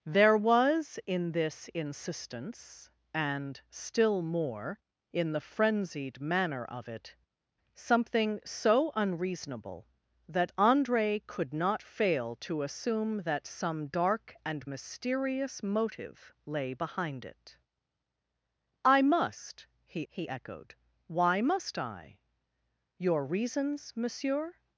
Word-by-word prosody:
There 210 +7 +8
was 250 +8 +4
in 180 -3 -1
this 160 -2 -2
insistence 145 -5 -8 0.2
and, 140 -3 -2
still 215 -5 +2
more, 160 - -3 0.3
in 170 -2 0
the 150 -1 -1
frenzied 180 - 0
manner 155 -4 0
of 120 +1 -11
it, 115 -1 -12 0.6
something 230 -3 +2
so 255 +8 +3
unreasonable 170 - -3 0.4
that 180 -1 +1
Andre 225 -1 +5
could 165 -6 -5
not 185 +7 0
fail 135 - 0
to 160 -5 -4
assume 220 +6 -2
that 150 -4 -2
some 160 -4 -4
dark 180 +8 0
and 150 -3 -5
mysterious 260 - -3
motive 215 +2 -3
lay 140 -4 -3
behind 160 -5 -4
it. - - -18 1.3
"I 270 +1 +9
must?" 330 +5 +1 0.2
he - - -7
he - - -7
echoed. - - -10 0.3
"Why 175 +3 +3
must 350 - 0
I? - - -8 0.8
Your 170 -6 +1
reasons, 250 - -2
monsieur?" 275 +8 -2
185 Hz, 105 wpm, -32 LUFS, 150-230 Hz, 1.3 s, I